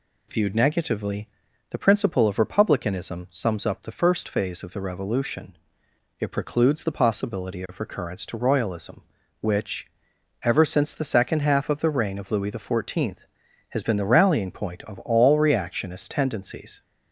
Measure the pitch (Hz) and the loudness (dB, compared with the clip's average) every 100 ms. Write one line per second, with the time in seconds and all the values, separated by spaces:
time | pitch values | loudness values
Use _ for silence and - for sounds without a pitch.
0 | _ _ _ 113 101 107 131 160 - 101 | _ _ _ -2 0 2 2 2 -2 -4
1 | 101 101 107 _ _ _ _ 120 - 208 | -2 -6 -10 _ _ _ _ 0 2 4
2 | 180 135 107 101 107 - 110 139 110 95 | 2 4 2 2 0 2 4 2 2 -2
3 | - 87 87 - 117 107 110 95 - - | -4 -8 -6 -2 0 0 -2 -4 -8 0
4 | 175 175 - 117 92 87 92 101 95 90 | 0 2 -2 -2 -2 -4 -8 -6 -6 -6
5 | 98 127 135 - 87 - _ _ _ _ | -2 -2 -2 -8 -12 -20 _ _ _ _
6 | _ _ 104 - - 120 123 156 - - | _ _ -4 -4 -2 4 4 4 -4 2
7 | 120 - 120 101 92 90 95 - 107 - | 2 2 -4 -6 -6 -8 -10 -8 -8 -6
8 | 87 90 - 110 123 139 107 85 - - | -8 -8 -8 -2 2 2 0 -6 -10 -14
9 | _ _ _ _ 107 104 - - - _ | _ _ _ _ 0 0 -2 -10 -10 _
10 | _ _ _ _ 120 120 156 156 147 - | _ _ _ _ 2 4 4 4 0 -2
11 | 151 127 123 156 147 139 - 147 160 147 | 2 2 2 0 2 2 0 0 0 0
12 | 104 98 95 104 101 113 - 117 - 170 | -2 -4 -2 -2 -2 -6 -2 -2 -2 -2
13 | 120 - _ _ _ _ _ 110 - 104 | -2 -4 _ _ _ _ _ -4 0 0
14 | 101 135 196 135 95 - 92 87 - 101 | 4 4 4 2 -2 -6 -8 -6 -12 -12
15 | - 113 127 151 151 113 87 - 92 90 | 0 4 6 6 4 2 -2 -8 -8 -8
16 | - - 135 107 - - - - _ _ | -4 -2 -2 -2 -6 -8 -10 -14 _ _
17 | _ | _